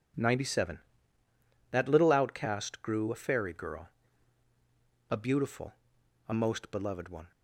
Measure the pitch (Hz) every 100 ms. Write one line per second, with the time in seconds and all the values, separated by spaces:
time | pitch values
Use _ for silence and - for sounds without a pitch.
0 | _ - 117 127 135 - 92 85 _ _
1 | _ _ _ _ _ _ _ 123 131 151
2 | 165 139 135 - 117 104 - - - 107
3 | 110 113 - 131 95 82 82 78 78 _
4 | _ _ _ _ _ _ _ _ _ _
5 | _ 113 117 139 139 - - _ _ _
6 | _ _ - 113 113 110 - 104 101 90
7 | 87 85 85 _